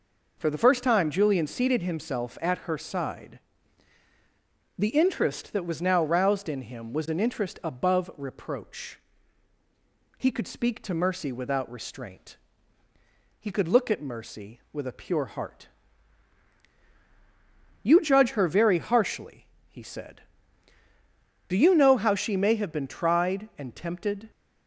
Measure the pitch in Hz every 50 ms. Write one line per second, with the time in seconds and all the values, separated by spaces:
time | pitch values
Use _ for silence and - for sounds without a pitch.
0 | _ _ _ _ _ _ _ _ - 156 143 147 226 247 277 - - 262 233 202
1 | 165 151 135 180 208 208 202 180 156 139 - - 247 262 254 214 170 180 165 156
2 | - - 139 120 120 120 - - 160 175 180 - - - 160 143 - - - 185
3 | 160 120 87 - - - - 117 _ _ _ _ _ _ _ _ _ _ _ _
4 | _ _ _ _ _ _ _ _ _ _ _ _ _ _ _ - 185 214 254 294
5 | 339 370 - - 202 139 - - - - - 202 175 170 165 131 170 185 185 175
6 | 160 143 165 175 190 196 208 190 - - 147 135 120 104 123 117 113 113 120 156
7 | 151 156 160 165 208 240 - - 202 175 - - - 160 131 123 - 180 185 185
8 | 175 180 - - 139 135 - - - - 143 117 - - - - - - - _
9 | _ _ _ _ _ _ _ _ _ _ _ _ _ _ _ _ _ _ _ _
10 | _ _ _ _ - 262 - - 190 - - - 233 240 226 - - - 180 165
11 | 180 185 180 - - 139 123 120 123 120 139 135 131 - 123 117 - - - -
12 | 127 98 92 - _ - - _ _ _ _ _ _ _ _ _ _ _ _ _
13 | _ _ _ _ _ _ _ _ _ 208 185 208 175 165 190 262 254 - 208 -
14 | 147 135 120 113 110 - - - 101 104 113 _ _ _ - 147 131 127 - -
15 | - - 180 156 135 107 - 135 110 - - _ - - _ _ _ _ _ _
16 | _ _ _ _ _ _ _ _ _ _ _ _ _ _ _ _ _ _ _ _
17 | _ _ _ _ _ _ _ _ _ _ _ _ _ _ _ _ _ 196 302 349
18 | 330 - 277 269 269 226 - 220 190 160 151 196 226 214 185 165 131 - 233 240
19 | 196 - - - 101 - - - _ _ _ _ _ _ _ 127 113 - - 113
20 | - - - - - _ _ _ _ _ _ _ _ _ _ _ _ _ _ _
21 | _ _ _ _ _ _ _ _ _ _ 180 190 262 381 381 311 277 269 269 214
22 | 196 226 202 190 - - 202 185 196 208 226 202 214 165 - 151 139 131 - -
23 | 180 165 170 170 175 185 190 190 214 220 _ - 139 123 - - - 170 180 175
24 | - 208 208 196 220 220 _ _ _ _ _ _ _